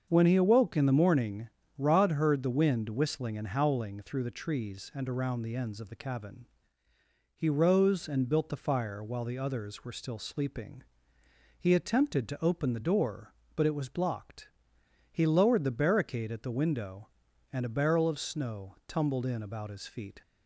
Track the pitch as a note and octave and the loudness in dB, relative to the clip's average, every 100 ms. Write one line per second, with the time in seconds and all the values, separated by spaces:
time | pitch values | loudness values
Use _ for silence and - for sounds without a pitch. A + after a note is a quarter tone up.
0 | _ E3+ F3 F#3 F#3 A#3+ A3+ D3+ C#3 C3+ | _ 6 6 6 6 6 4 2 4 4
1 | F3+ D3+ A2 G2+ A2+ _ _ - C#3+ E3+ | 6 4 0 -6 -10 _ _ -4 2 4
2 | G3 D3 D3+ C#3+ B2+ B2 D#3+ A#2+ G#2+ A2 | 4 2 2 2 0 2 2 2 -2 -2
3 | D3+ - A#2+ G#2+ G#2+ B2 D3 C3 G#2+ G2+ | -2 -2 -6 -6 -4 0 0 0 -4 -8
4 | - C#3 A#2+ - - D3 G#2+ F#2+ - C#3 | -6 -4 -4 -6 -6 -4 -6 -10 -12 -8
5 | C3 B2+ B2+ B2 A2+ A#2+ A#2+ G#2 G#2+ - | -4 -2 -2 -4 -4 -4 -6 -8 -12 -10
6 | C3+ A#2+ G2+ G2+ A#2+ _ _ _ _ _ | -8 -8 -10 -14 -20 _ _ _ _ _
7 | _ _ _ _ D#3+ C#3+ E3 F#3+ G3 F#3+ | _ _ _ _ 0 4 4 6 4 2
8 | - C3+ B2 D#3 - C#3+ - C3+ A2 G2+ | -2 -2 2 0 0 -6 -2 -2 -2 -8
9 | G#2+ A#2+ A#2 B2 C#3 B2+ G#2 - B2 - | -8 -6 -4 -4 -4 -4 -6 -12 -12 -10
10 | - A2 - - C#3+ - G2+ - - _ | -10 -8 -8 -6 -6 -6 -12 -16 -20 _
11 | _ _ _ _ _ _ F3 F3 - A#3+ | _ _ _ _ _ _ 2 2 4 2
12 | C#4+ D3 A2 C#3+ E3 F3 C3+ A#2 B2 G3+ | 2 0 -2 0 0 2 -2 -2 0 2
13 | B2+ G2 G#2+ _ _ - D#3 D3 C3 - | 0 -4 -16 _ _ 0 0 0 -6 -2
14 | F3+ A2+ - - - _ _ _ _ _ | -2 -4 -10 -20 -20 _ _ _ _ _
15 | _ - D#3+ D#3+ G#3+ A#3 C3+ A#2 D3+ G#3+ | _ 0 2 6 4 4 0 0 2 2
16 | - A#2+ A2 A2+ C3 A#2+ D#3+ C3 G2 F#2+ | 0 -6 -6 -6 -4 -2 0 0 -6 -12
17 | A2 _ _ _ _ C3 B2 A#2 D3+ E3 | -20 _ _ _ _ -6 -4 -2 0 2
18 | D#3+ D3 - D3+ B2+ G#2+ F#2+ - - E3 | 0 -2 -8 -6 -6 -8 -12 -18 -6 -2
19 | D3+ C3 B2+ A#2 G#2 A2 G#2 G2+ - - | 0 0 -2 -4 -6 -8 -10 -10 -12 -12
20 | G2+ - _ _ | -12 -16 _ _